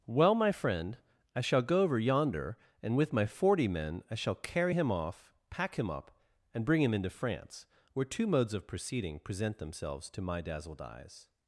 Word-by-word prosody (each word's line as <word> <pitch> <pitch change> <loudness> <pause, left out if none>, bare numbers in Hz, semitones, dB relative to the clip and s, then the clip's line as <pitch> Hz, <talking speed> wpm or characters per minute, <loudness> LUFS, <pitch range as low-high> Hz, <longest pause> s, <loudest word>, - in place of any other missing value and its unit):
"Well, 155 - +7
my 220 -2 +4
friend, 100 - -2 0.4
I 125 - 0
shall 130 +1 +4
go 175 +10 +4
over 135 -11 +3
yonder, 135 +4 +1 0.2
and 115 +5 0
with 150 +1 +3
my 105 -1 +3
forty 190 - +4
men 85 -1 -4
I 110 - -5
shall 115 - -1
carry 175 +1 0
him 170 -7 +2
off, 85 -6 -5 0.2
pack - - -4
him - - -1
up, - - -10 0.3
and 115 -1 -3
bring 160 0 +5
him 130 -6 +4
into 95 -3 0
France, - - -6 0.3
where 135 0 0
two 225 - -2
modes 125 - +3
of 100 -4 -5
proceeding 90 - -5
present 105 +3 -4
themselves 75 -4 -8
to - - -9
my 90 -2 -3
dazzled 80 -2 -8
eyes." - - -15
115 Hz, 195 wpm, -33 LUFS, 90-150 Hz, 0.4 s, Well